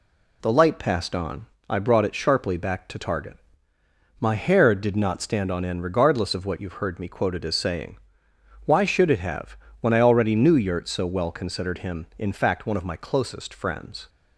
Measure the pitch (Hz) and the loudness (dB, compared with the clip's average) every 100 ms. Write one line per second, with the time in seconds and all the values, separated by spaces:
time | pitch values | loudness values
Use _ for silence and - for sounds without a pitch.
0 | _ _ _ _ 110 123 160 - - 87 | _ _ _ _ 2 4 4 2 -2 -2
1 | - 92 82 69 113 _ - 101 107 113 | -2 -6 -4 -8 -14 _ -6 -4 2 4
2 | 104 - - 131 101 87 98 92 - 113 | 2 -2 0 0 0 -4 -4 -6 -8 -10
3 | - 80 - - _ _ _ _ _ _ | -6 -6 -6 -18 _ _ _ _ _ _
4 | _ _ 110 104 - 190 135 98 104 98 | _ _ -2 0 2 6 6 4 0 0
5 | 101 87 - 110 95 90 90 87 87 95 | -2 -2 -4 -2 -2 -2 -4 -4 -4 2
6 | 143 135 98 95 98 85 95 - 101 85 | 2 2 -2 -4 -4 -6 -8 -6 -6 -6
7 | 87 - 98 87 80 - 95 85 50 - | -12 -4 -4 -2 -4 -4 -2 -4 -8 -14
8 | _ _ _ _ _ - - 160 196 - | _ _ _ _ _ -10 2 2 4 2
9 | 175 117 87 73 - - - - 117 113 | 2 2 0 -6 -10 -20 -20 -4 2 6
10 | 120 120 110 110 147 151 95 87 - - | 6 6 4 4 6 4 2 -2 -4 -4
11 | 90 92 85 - 90 - 90 87 92 85 | -2 -2 -4 -6 -8 -6 -6 -6 -6 -8
12 | 82 - 107 95 117 90 - 104 87 82 | -10 -6 -6 0 0 0 -4 -4 -4 -10
13 | - 139 117 - - - 98 78 - - | -4 -2 -2 -10 -16 -8 -6 -6 -12 -18
14 | - _ _ | -20 _ _